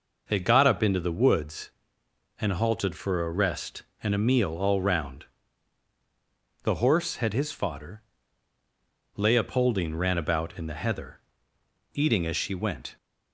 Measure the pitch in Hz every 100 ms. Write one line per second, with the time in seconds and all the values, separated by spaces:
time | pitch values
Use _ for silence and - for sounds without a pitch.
0 | _ _ _ 101 92 123 139 92 107 95
1 | 85 85 127 90 76 - - _ _ _
2 | _ _ _ _ 104 90 113 110 95 87
3 | 98 90 85 87 95 80 - - - _
4 | 107 101 110 131 87 82 98 98 95 87
5 | 76 69 - _ _ _ _ _ _ _
6 | _ _ _ _ _ _ - 85 123 165
7 | - - 110 107 147 - 90 71 80 107
8 | _ _ _ _ _ _ _ _ _ _
9 | _ - 107 120 101 131 123 101 82 80
10 | 92 87 80 80 82 - 80 76 117 107
11 | - - _ _ _ _ _ _ _ -
12 | 147 104 82 82 - 92 104 67 - -
13 | _ _ _